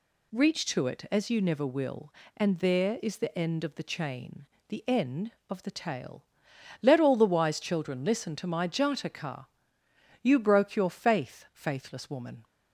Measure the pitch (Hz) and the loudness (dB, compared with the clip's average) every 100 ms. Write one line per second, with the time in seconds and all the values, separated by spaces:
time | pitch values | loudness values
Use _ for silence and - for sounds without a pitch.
0 | _ _ _ 220 302 320 - - 127 - | _ _ _ 2 2 2 -2 0 -2 -4
1 | - 202 202 233 185 147 143 131 127 131 | -2 -2 0 0 0 0 -2 -4 -6 -8
2 | 147 - - - 202 170 185 180 190 226 | -14 -20 -20 -2 0 2 2 2 2 -2
3 | 220 - 151 - 165 165 160 - - - | -6 -4 -6 -2 -2 -2 -4 -8 -10 -6
4 | 151 127 - - 143 _ _ 208 - 254 | -6 -8 -12 -16 -20 _ _ -8 -2 0
5 | 131 135 220 _ _ 185 202 - 175 127 | 0 -4 -8 _ _ -10 -10 -10 -8 -8
6 | - 139 _ _ _ - - - 220 330 | -10 -18 _ _ _ -20 -20 0 6 8
7 | 302 240 220 170 160 151 - 165 151 131 | 6 6 4 4 2 -2 -4 -4 -4 -4
8 | 151 226 - 147 180 165 180 - 285 269 | -2 -2 -4 -8 -4 -4 -2 0 -2 -2
9 | 165 - 147 123 - _ _ _ _ _ | -8 -8 -10 -10 -18 _ _ _ _ _
10 | _ _ 240 277 208 202 202 - 180 - | _ _ 2 4 6 4 4 0 -2 2
11 | 233 214 131 - - _ 160 135 - 131 | 2 2 0 -12 -20 _ -4 -4 -8 -14
12 | - 135 120 123 - _ _ | -10 -10 -10 -14 -18 _ _